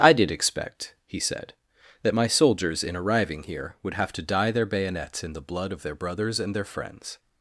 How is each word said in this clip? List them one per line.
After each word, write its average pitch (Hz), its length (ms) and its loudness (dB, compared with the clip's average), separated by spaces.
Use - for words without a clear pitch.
"I 160 100 10
did 104 180 4
expect," - 640 -4
he - 140 -8
said, - 340 -6
"that - 140 2
my 113 120 4
soldiers 92 580 4
in 87 120 -4
arriving 90 480 0
here 80 400 -10
would 92 120 -6
have 95 180 -2
to 92 100 -8
dye 101 300 0
their 117 120 0
bayonets 95 600 -4
in 80 80 -8
the 78 80 -8
blood 90 320 -6
of 85 100 -10
their 73 140 -8
brothers 101 440 -4
and 101 160 -2
their 101 100 -2
friends." - 520 -10